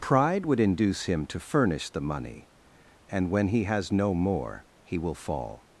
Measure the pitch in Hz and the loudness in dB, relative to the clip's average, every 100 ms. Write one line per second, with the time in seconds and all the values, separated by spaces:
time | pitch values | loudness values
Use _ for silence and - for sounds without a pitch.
0 | - 135 147 196 175 123 104 87 104 92 | 4 4 4 0 0 4 4 4 2 2
1 | - 82 73 92 - 151 113 73 - - | -2 -2 -2 -8 -2 2 2 0 -4 -6
2 | 71 - 60 - - _ _ _ - _ | -4 -4 -8 -14 -20 _ _ _ -20 _
3 | _ 98 90 101 98 117 101 107 90 101 | _ -2 0 2 2 0 0 -2 0 0
4 | 101 87 92 87 58 50 - _ - 90 | 2 0 0 -2 -4 -12 -18 _ -8 -4
5 | 82 69 - 73 57 53 _ _ | -4 -6 -6 -6 -6 -12 _ _